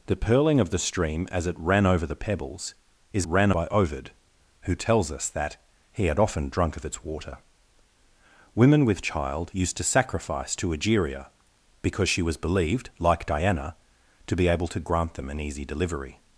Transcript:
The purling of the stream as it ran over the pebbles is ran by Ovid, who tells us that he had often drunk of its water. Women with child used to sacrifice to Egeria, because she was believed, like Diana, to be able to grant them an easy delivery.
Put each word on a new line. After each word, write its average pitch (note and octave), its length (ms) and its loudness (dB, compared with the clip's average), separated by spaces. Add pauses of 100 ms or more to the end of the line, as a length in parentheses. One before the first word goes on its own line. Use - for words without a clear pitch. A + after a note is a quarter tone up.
The G2 80 2
purling C#3 440 4
of F2+ 120 2
the F2+ 80 -2
stream D#2+ 520 -2
as F2+ 140 -2
it F2 140 -2
ran F#2+ 260 4
over F2+ 220 4
the D2 80 -6
pebbles D#2 580 -6 (400)
is F2+ 140 0
ran F#2+ 260 4
by E2+ 180 2
Ovid, D2 420 0 (520)
who - 120 -2
tells G#2+ 360 0
us C#2 180 -8
that - 340 -6 (300)
he G2 140 0
had D2+ 120 2
often E2 300 2
drunk E2+ 260 0
of - 100 -12
its - 200 -10
water. D#2 340 -10 (1160)
Women C#3+ 280 8
with G2+ 160 2
child C#2+ 520 -6
used F#2 240 -2
to E2+ 80 -6
sacrifice - 720 -2
to F2 160 -2
Egeria, D#2 540 0 (540)
because - 280 0
she - 140 0
was E2 140 0
believed, F2+ 600 -2
like E2+ 260 2
Diana, D#2+ 520 -2 (500)
to - 80 -2
be F2 140 2
able E2+ 180 2
to F2+ 140 -6
grant E2 340 -2
them C2+ 140 -12
an D2+ 100 -8
easy D2 260 -8
delivery. D2+ 540 -4 (180)